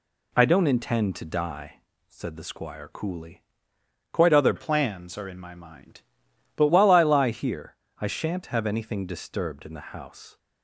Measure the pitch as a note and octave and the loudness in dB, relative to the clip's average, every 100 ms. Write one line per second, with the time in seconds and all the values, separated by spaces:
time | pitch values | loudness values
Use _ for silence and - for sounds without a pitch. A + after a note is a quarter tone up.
0 | _ _ _ - B2 F#3 E3 B2 - A#2 | _ _ _ 2 4 4 4 0 0 0
1 | G2+ F2+ D#2+ F2 E2+ D2 D2 _ _ _ | 0 -2 -6 -4 -4 -6 -12 _ _ _
2 | _ - F2+ D#2 D#2+ - D#2+ D2+ D2+ - | _ -10 -10 -8 -14 -10 -10 -10 -14 -8
3 | G2+ F2 E2 - _ _ _ _ _ _ | -6 -6 -10 -18 _ _ _ _ _ _
4 | _ - E3+ D3+ C3 G2 - D3+ C3 F#2 | _ 4 6 6 4 0 0 0 0 -4
5 | F2 - G2 F2+ F2 F2 D#2+ D2+ - - | -12 -10 -10 -10 -14 -14 -16 -18 -20 -20
6 | _ _ _ _ _ - D3+ F3 G#3 F3+ | _ _ _ _ _ 0 4 6 6 6
7 | D#3 C#3+ C3 G#2 C3+ D#2+ D2+ _ _ _ | 6 4 2 0 -4 -4 -10 _ _ _
8 | G#2 - D#3+ F3+ - A#2+ G#2+ A2 A2 G2+ | -6 -4 -4 -4 -4 -2 -2 -4 -4 -6
9 | F2+ E2+ - G#2 F2 D2 E2 D#2 - E2+ | -4 -8 -6 -4 -4 -6 -12 -12 -12 -12
10 | C2 - - _ _ _ | -14 -18 -20 _ _ _